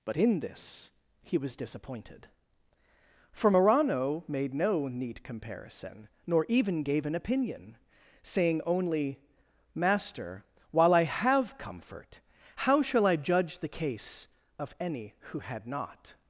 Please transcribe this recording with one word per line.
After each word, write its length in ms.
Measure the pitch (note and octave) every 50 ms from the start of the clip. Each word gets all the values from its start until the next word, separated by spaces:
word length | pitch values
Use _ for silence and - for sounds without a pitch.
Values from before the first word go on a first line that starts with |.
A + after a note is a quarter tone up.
| _
But 120 | - A2
in 220 | D3 G3 A#3+ G#3+ D#3
this 520 | A#2+ F#2+ - - - - - - - - _ _ _ _ _ _
he 160 | _ - F#3+
was 180 | D3+ C3+ C3+ -
disappointed; 720 | - C3 - - B2 - - B2+ A2+ - - - - - - _ _ _ _ _ _ _ _ _ _ _ _ _ _ _ _ _ _ _ _
for 200 | - - - G#3
Morano 760 | G3 F#3 F#3 G#3 A#3 C#4+ D#4 C4 D#3+ B2+ C3 C#3 D3+ E3 E3+
made 260 | - D3 C3+ C#3 C3+ C3
no 340 | C#3+ E3+ G#3+ G#3 D#3+ C#3+
neat 360 | C3+ B2 B2 C3 A#2+ A2 - _
comparison 840 | - A#2 A2 - A#2 G2 - G#2+ A2+ - - - - - A2 G#2+ - _ _ _
nor 200 | - E3+ D#3+ D#3+
even 360 | - A3+ B3+ A3 G3 F3+ D#3 C#3+
gave 220 | C#3+ C#3+ D3+ C3+
an 100 | D3 D#3
opinion, 640 | E3+ - - B3+ C4+ C4 G3 A2+ - F2 G#2 A#2 _ _ _ _ _ _ _ _ _
saying 400 | _ - - G3 F3 E3+ E3 D#3+ -
only, 540 | E3+ F3 F#3 F#3 E3+ D#3+ D#3 D3 C#3 C3+ _ _ _ _ _ _ _ _ _ _ _ _
"Master, 720 | D#3 F3 F#3 G3+ G3+ - - - - G2+ E2+ F#2 G2+ _ _ _ _ _ _
while 220 | - D#3+ E3 E3+ F3
I 100 | E3+ E3
have 540 | C#3 - - G3 B3+ C4+ C#4 B3 F#3+ -
comfort 640 | - - - F2+ F2+ - - - - - _ - - _ _ _ _ - - _ -
how 220 | - B3 C#4 D4+
shall 240 | C4+ - - A#3 G#3
I 100 | G3 F3
judge 440 | D3+ C#3 - F3 F3+ F3+ D#3+ - -
the 80 | - D3
case 600 | - - E3 C#3+ A#2 G#2+ - - - - - _ _ _ _ _ _ -
of 160 | D3 - - _
any 340 | F3 F3 D#3 B2 G#2+ G#2 _ _
who 200 | - - - D3+
had 280 | - G#2 B2+ A2 G2+ A#2
not?" 480 | C#3 C#3+ A2+ - - _ - - - _ _